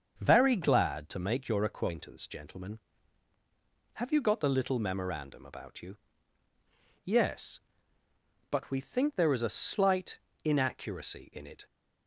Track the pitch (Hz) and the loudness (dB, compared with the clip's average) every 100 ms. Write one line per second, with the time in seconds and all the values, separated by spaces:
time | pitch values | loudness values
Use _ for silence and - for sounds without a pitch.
0 | _ - - 190 269 226 156 120 85 73 | _ -2 4 6 6 2 4 4 4 -2
1 | 76 95 90 123 - 104 104 - 101 82 | -6 -4 0 -2 0 0 0 0 -2 -2
2 | - 67 - 78 78 90 90 110 _ _ | -10 -12 -10 -10 -12 -10 -8 -10 _ _
3 | _ _ _ _ _ _ _ _ _ - | _ _ _ _ _ _ _ _ _ -10
4 | 254 302 226 160 143 131 123 127 101 95 | 0 2 2 2 2 2 2 0 0 0
5 | 92 80 69 62 69 65 65 - 90 107 | -2 -4 -8 -14 -12 -12 -12 -12 -12 -14
6 | _ _ _ _ _ _ _ _ _ _ | _ _ _ _ _ _ _ _ _ _
7 | - 226 190 - - - _ _ _ _ | 0 2 2 -2 -12 -12 _ _ _ _
8 | _ _ _ _ _ 139 - 135 - 247 | _ _ _ _ _ -4 -2 -6 -2 0
9 | 285 - 160 127 113 - - - 196 185 | 0 2 2 2 0 -2 -4 2 2 2
10 | - - _ _ 151 147 131 - - 90 | -2 -16 _ _ 2 2 2 -2 -8 -6
11 | - 69 67 - 73 76 - _ _ _ | -8 -10 -12 -14 -14 -14 -18 _ _ _